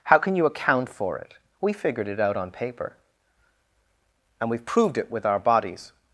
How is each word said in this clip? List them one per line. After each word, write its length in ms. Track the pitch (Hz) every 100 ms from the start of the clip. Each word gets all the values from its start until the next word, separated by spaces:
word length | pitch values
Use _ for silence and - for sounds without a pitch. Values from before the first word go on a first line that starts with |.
How 120 | - 156
can 180 | 196
you 100 | 185
account 440 | 151 - - 127 127
for 280 | - 95 71
it? 180 | - - _ _
We 120 | 202
figured 340 | 202 170 117 104
it 120 | 101
out 180 | 101 101
on 140 | 92
paper. 460 | - 123 - - - _ _ _ _ _ _ _ _ _ _ _ _ _ _
And 100 | 113
we've 140 | 117
proved 320 | - 233 220 117
it 160 | -
with 140 | 113 107
our 140 | 101
bodies. 520 | 117 113 98 87 - _ _